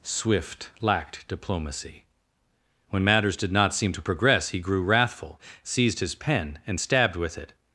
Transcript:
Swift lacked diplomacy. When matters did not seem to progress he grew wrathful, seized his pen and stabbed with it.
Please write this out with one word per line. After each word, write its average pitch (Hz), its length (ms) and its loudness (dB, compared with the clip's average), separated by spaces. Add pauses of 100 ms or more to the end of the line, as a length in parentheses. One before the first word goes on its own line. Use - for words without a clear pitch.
Swift - 680 -2 (100)
lacked 98 480 -2
diplomacy. 80 760 -8 (840)
When 95 160 0
matters 104 320 4
did 95 160 -2
not 101 220 4
seem 98 180 0
to 90 100 -8
progress 98 500 2
he 95 100 -4
grew 95 240 0
wrathful, 107 580 0 (220)
seized 120 360 0
his 87 140 -4
pen 85 540 -4
and 95 120 -4
stabbed 120 380 2
with 85 220 -4
it. - 160 -14 (200)